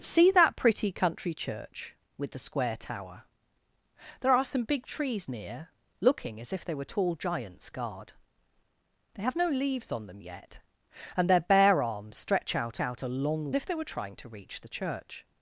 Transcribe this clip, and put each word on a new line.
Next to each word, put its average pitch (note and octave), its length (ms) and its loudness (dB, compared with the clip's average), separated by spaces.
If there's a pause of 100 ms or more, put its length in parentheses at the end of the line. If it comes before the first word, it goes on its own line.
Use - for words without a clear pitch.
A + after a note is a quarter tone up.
See F4 280 8
that F4+ 240 6
pretty G#3+ 360 2
country E3+ 400 -2
church, - 600 -8 (240)
with C#3 140 -6
the - 80 -6
square B2 360 0
tower. G2 500 -8 (960)
There C4 120 4
are B3+ 100 4
some B3+ 200 0
big B3+ 240 -2
trees B3+ 420 -4
near, A#2 380 -8 (340)
looking A#2+ 400 2
as - 100 -8
if F#3+ 140 -6
they E3 80 -4
were C#3 120 -4
tall F3+ 280 0
giants C3+ 560 -6
guard; G#2 460 -8 (1000)
they G3 60 -6
have B3+ 140 0
no F4 140 2
leaves C4 420 -2
on A2 140 -4
them G2 120 -12
yet, F2 420 -12 (540)
and F3 140 2
their F3+ 120 6
bare G3 420 6
arms G#2+ 340 -4
stretch - 380 -2
out A#2+ 260 -2
out B2+ 240 -2
a B2+ 60 -2
long C#3+ 460 0
if C4+ 100 0
they F#4 80 -2
were D#4 160 -4
trying G2+ 280 -6
to - 120 -14
reach G#2 320 -12
the - 80 -16
church. - 560 -6 (160)